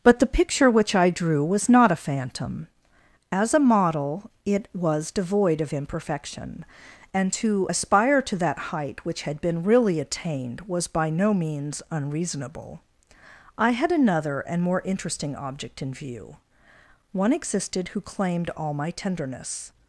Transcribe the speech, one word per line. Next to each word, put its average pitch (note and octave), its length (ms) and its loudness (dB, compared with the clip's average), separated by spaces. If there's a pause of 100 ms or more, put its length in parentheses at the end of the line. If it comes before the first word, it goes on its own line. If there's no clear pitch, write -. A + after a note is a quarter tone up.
But A#3+ 160 8
the C4 60 8
picture C#4+ 440 4
which A3 260 2
I F3+ 140 6
drew D#3+ 340 0
was F#3+ 260 0
not A#3+ 220 8
a E3 40 2
phantom; C3+ 720 -6 (640)
as G3+ 220 0
a D#4 60 6
model, F3+ 720 2 (160)
it G3+ 260 0
was D#3+ 380 0
devoid F#3 480 2
of D3+ 140 -4
imperfection; - 920 -8 (480)
and F#3+ 200 0
to G3+ 380 0
aspire B3 540 4
to A3+ 120 -4
that E3 400 -2
height D3 300 -8
which E3 160 -4
had D3+ 180 -6
been E3+ 240 -2
really G#3 380 4
attained, C3+ 680 -6
was F3 220 -4
by D#3+ 200 -2
no F#3+ 240 2
means D3+ 480 -4 (100)
unreasonable. D3 920 -6 (760)
I A#3 140 2
had C4 220 0
another D#3+ 480 2
and F3 200 -4
more F3+ 220 0
interesting F3 500 -6
object C3+ 480 -12
in C3+ 120 -6
view. C3 460 -14 (720)
One G3 180 2
existed G3 640 -2
who - 80 -6
claimed F3 480 -2
all D#3 240 -6
my D3 180 -4
tenderness. - 800 -8 (180)